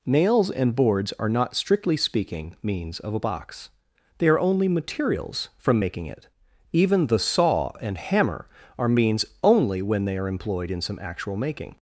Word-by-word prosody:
Nails 190 - +4
and 125 - 0
boards 105 -7 +2
are 110 - -1
not 120 +2 0
strictly 200 -5 +2
speaking 85 - -3
means 90 -5 -5
of 105 - -7
a 110 - -1
box. - - -7 0.5
They 165 - +2
are 155 - +6
only 190 +1 +2
materials 175 - -2
from 125 -5 +3
making 90 -4 -2
it. 75 - -14 0.4
Even 180 -1 +4
the 115 -2 +3
saw - - +2
and 100 -3 -5
hammer - - 0 0.3
are 120 - -1
means 115 -2 +3 0.2
only 190 - +4
when 100 -1 -1
they 95 -1 -2
are 95 0 -4
employed 95 -1 -5
in 90 -2 -5
some - - -4
actual 100 -1 -7
making. 140 +8 -6
110 Hz, 170 wpm, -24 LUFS, 95-160 Hz, 0.5 s, are